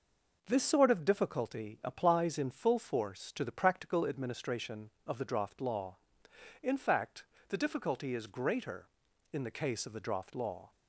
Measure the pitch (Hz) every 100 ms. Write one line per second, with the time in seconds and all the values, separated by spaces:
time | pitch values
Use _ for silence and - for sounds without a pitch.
0 | _ _ _ _ - 254 - 285 262 202
1 | 151 196 190 - 117 120 107 110 127 -
2 | 175 170 170 143 131 - 233 233 - 131
3 | 104 101 - - 117 - 185 185 - 170
4 | 151 139 127 117 - 120 - 107 107 _
5 | - 123 117 120 101 - 131 107 95 95
6 | _ _ - - - - 262 269 - 135
7 | 110 - - _ _ 185 294 277 175 127
8 | 139 120 107 117 135 240 - 92 - _
9 | _ _ _ 151 120 - 143 113 - 107
10 | 98 98 - - 113 90 101 _